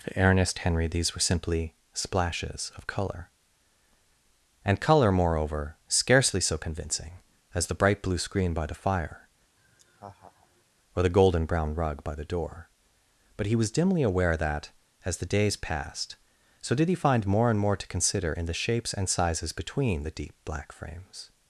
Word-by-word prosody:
To - - -7
Ernest 95 -1 +4
Henry 80 -2 0
these 85 +1 0
were - - -11
simply 85 -2 0 0.2
splashes 85 -3 -3
of - - -19
colour, - - -6 1.4
and 100 -1 +2
colour, 155 -9 +6
moreover, 80 -4 0
scarcely 125 -7 +5
so 80 -2 +2
convincing 80 +2 -6 0.3
as - - 0
the - - -4
bright 100 +1 +3
blue 90 -1 -2
screen 90 -1 -1
by 80 -1 -3
the - - -8
fire, 95 -5 -4 1.7
or 90 - +1
the 90 +1 +2
golden 90 -4 +6
brown 80 -2 -2
rug 80 -2 -4
by 80 - -7
the 75 -1 -10
door; 85 -2 -7 0.7
but 105 -1 -4
he 115 - +2
was 110 -2 +1
dimly 165 +1 +2
aware 90 -7 +2
that, 75 -2 -3 0.4
as - - -2
the - - -7
days 100 +2 +2
passed, - - -6 0.4
so - - -1
did 160 +3 +3
he 185 - +3
find 135 - +2
more 110 +5 +3
and 105 -3 +2
more 100 -1 +1
to 100 - -10
consider 90 -3 +1
in 85 +3 -5
the 85 - -4
shapes 115 +7 -1
and 95 -2 -4
sizes 85 -3 0
between 115 - -2
the 80 - -7
deep 75 -2 -11
black - - -9
frames... 85 +4 -15
90 Hz, 170 wpm, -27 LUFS, 80-100 Hz, 1.7 s, colour